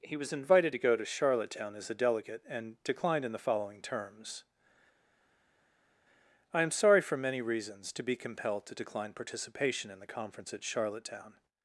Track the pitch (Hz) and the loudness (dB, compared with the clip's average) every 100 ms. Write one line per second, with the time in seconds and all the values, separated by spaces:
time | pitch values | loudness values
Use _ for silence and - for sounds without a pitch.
0 | - 151 139 151 135 185 165 123 131 113 | -8 -6 -4 -6 6 6 6 2 4 4
1 | 107 - 143 123 107 - 104 104 101 107 | 2 2 4 4 0 -6 -8 -8 -8 0
2 | 123 113 - 113 - 123 113 113 - - | 2 2 -4 -14 -8 -8 -8 -8 -4 0
3 | 175 160 127 110 - 107 101 101 - 120 | 0 0 -2 -2 0 0 0 -8 -6 -6
4 | 101 107 110 - _ _ _ _ _ _ | -6 -12 -14 -14 _ _ _ _ _ _
5 | _ _ _ _ _ _ _ _ _ _ | _ _ _ _ _ _ _ _ _ _
6 | _ _ _ _ _ 170 165 - 208 196 | _ _ _ _ _ 0 2 6 8 8
7 | - 139 131 131 113 113 104 98 95 - | 6 -2 0 0 0 0 -2 -10 -10 -6
8 | 123 123 120 107 113 104 - - 110 110 | -2 -2 -4 -4 -2 -2 -6 -10 -6 -6
9 | 104 - 120 117 - - 139 117 104 95 | -6 -8 -10 -8 -10 -2 -2 -2 -8 -14
10 | 101 - 107 - 95 110 - 123 107 107 | -12 -8 -8 -10 -12 -10 -4 -2 -2 -4
11 | - 101 104 - _ _ | -10 -14 -16 -20 _ _